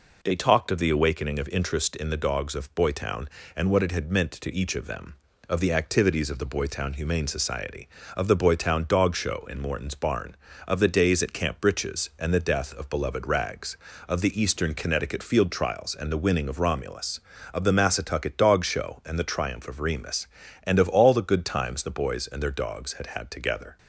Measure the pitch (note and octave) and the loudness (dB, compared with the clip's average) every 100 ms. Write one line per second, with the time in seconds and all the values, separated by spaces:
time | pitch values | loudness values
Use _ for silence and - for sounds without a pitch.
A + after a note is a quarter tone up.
0 | _ _ - F#2 C3+ G#2+ - F2 E2 D2+ | _ _ -2 0 4 4 4 0 2 4
1 | D#2+ D#2 D2+ D2 C#2+ F#2 F2 D#2 - - | 2 2 -4 -4 -2 -2 0 -2 -2 -4
2 | D#2+ D#2 D2 C#2 C#2+ C#2+ C2+ - E2 C#2 | -4 -2 0 -2 -2 -6 -6 0 0 0
3 | A1 G#1+ C2+ - - - F#2 G2 F2+ F2 | -6 -8 -10 -14 -12 -2 2 4 2 -2
4 | D2+ F#2+ E2 - - F2+ F#2 - - G1+ | 0 0 0 -4 -6 -4 -2 -4 -6 -10
5 | G1+ - _ _ - E2+ F#2 E2 - - | -12 -18 _ _ -4 0 2 0 2 4
6 | G2 D#2+ D2 C2 B1+ C#2 C#2 - C#2 C#2 | 4 2 -2 -4 -4 -2 -4 -4 -6 -4
7 | D2+ E2 C#2+ - - B1 G1+ - - - | -2 -2 -2 -4 -4 -4 -8 -12 -18 -20
8 | - - G2 F#2 F2 E2+ F2 D#2+ D#2+ F#2+ | -12 -6 2 4 4 4 2 0 2 4
9 | F#2 - - - - C#2 C#2 C2+ C#2 - | 4 0 -4 -6 -8 -8 -6 -6 -8 -4
10 | D#2+ B1 - - - - - F#2+ G2+ F#2 | -2 -2 -6 -16 -20 -18 -4 2 4 4
11 | F2+ F2+ - - D#2+ - G2+ - - - | 4 4 0 -2 -4 2 0 0 -4 -6
12 | - - E2 F2+ F2 C#2+ C2+ - C#2 D2 | -10 -6 0 0 2 -2 -4 -10 -6 -2
13 | C2+ C2 C2 D2 G#1+ - - - - - | -2 -4 -2 -2 -2 -8 -12 -12 -18 -20
14 | - F2 G2+ G#2 G2+ - E2 C#2 E2 D#2 | -4 0 0 2 0 0 -2 -2 -2 -2
15 | C#2+ - - A#2 F2+ - B1+ G1+ - - | -2 -6 2 4 4 0 -4 -4 -8 -6
16 | D#2 D#2+ F#2+ F2 C#2 C2+ F2 D2 G1+ - | -4 0 2 2 0 0 0 0 -6 -10
17 | - - _ - - - G2 G2 G2 - | -10 -10 _ -20 -8 0 2 4 4 2
18 | F2+ F2 - - G#2+ G2+ F2 - - - | -2 -2 -2 4 6 6 2 -4 -4 -10
19 | - D#2+ D#2+ - C#2+ A1+ - C2+ D#2 D2 | -4 -4 -2 -2 -4 -6 -10 -4 -2 -2
20 | - - - - - - - F#2+ F2 G2+ | -4 -8 -8 -18 -20 -10 2 4 6 8
21 | B2 A#2+ G2 F#2+ E2+ - B1+ C2 - - | 8 8 2 0 2 -2 -2 -4 -6 -2
22 | C#2 B1 - C2+ C#2+ C2+ A#1+ G1+ - - | -2 -2 -6 -4 -4 -2 -6 -6 -10 -10
23 | - - A1+ - B1 G#1+ - - | -10 -10 -10 -6 -4 -6 -8 -20